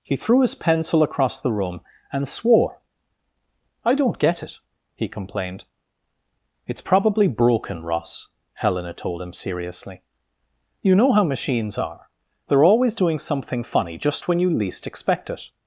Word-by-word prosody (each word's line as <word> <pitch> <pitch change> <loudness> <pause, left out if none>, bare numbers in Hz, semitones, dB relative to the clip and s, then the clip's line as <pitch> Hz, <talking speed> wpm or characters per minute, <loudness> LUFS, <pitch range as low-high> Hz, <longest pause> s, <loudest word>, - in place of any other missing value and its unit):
He 140 - -2
threw 240 - +3
his 250 - +3
pencil 160 -1 +2
across 135 -3 0
the 125 - -1
room 90 -5 -3 0.3
and 140 0 -2
swore. 230 - +3 1.1
"I 240 - +4
don't 270 -3 +1
get 170 - +2
it," - - -11 0.4
he - - -3
complained. 95 -2 -7 1.0
"It's - - -6
probably 200 +2 +3
broken, 115 - 0
Ross," 85 0 -3 0.3
Helena 90 -1 -2
told 85 +1 -6
him 90 -1 -9
seriously. 90 +1 -5 0.8
"You 190 -1 +5
know 255 +6 +5
how 210 -2 +5
machines 120 - -1
are. - - -6 0.4
They're 140 +1 +5
always 225 +5 +5
doing 170 -6 +1
something 135 -4 -2
funny 85 -7 -2
just 145 +3 -1
when 175 0 +2
you 180 0 +2
least 105 - -1
expect - - -2
it." - - -8
135 Hz, 150 wpm, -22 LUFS, -, 1.1 s, You